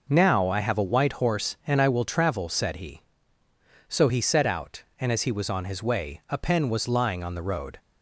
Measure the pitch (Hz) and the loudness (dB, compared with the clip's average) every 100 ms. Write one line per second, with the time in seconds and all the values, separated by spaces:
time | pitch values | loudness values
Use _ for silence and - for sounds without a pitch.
0 | - 147 185 117 92 101 104 104 95 120 | 4 4 6 4 2 0 0 0 2 2
1 | 143 - 123 107 - - - 139 135 120 | 2 0 -2 0 -6 -8 -2 2 4 2
2 | 117 - 165 107 85 - 98 82 76 - | 0 2 0 0 -4 -2 -4 -4 -12 -14
3 | _ _ _ _ _ _ _ - _ - | _ _ _ _ _ _ _ -20 _ 2
4 | 143 123 - 156 131 87 - - _ _ | 2 4 2 2 2 -2 -8 -16 _ _
5 | 127 113 - 101 101 95 92 95 113 110 | -2 0 0 -2 -2 -4 -4 -4 -2 -2
6 | 73 71 - 143 - 175 139 110 - 120 | -4 -12 -8 -4 0 2 2 0 0 0
7 | 120 90 87 87 85 87 69 - _ _ | 0 -2 -4 -4 -4 -4 -6 -14 _ _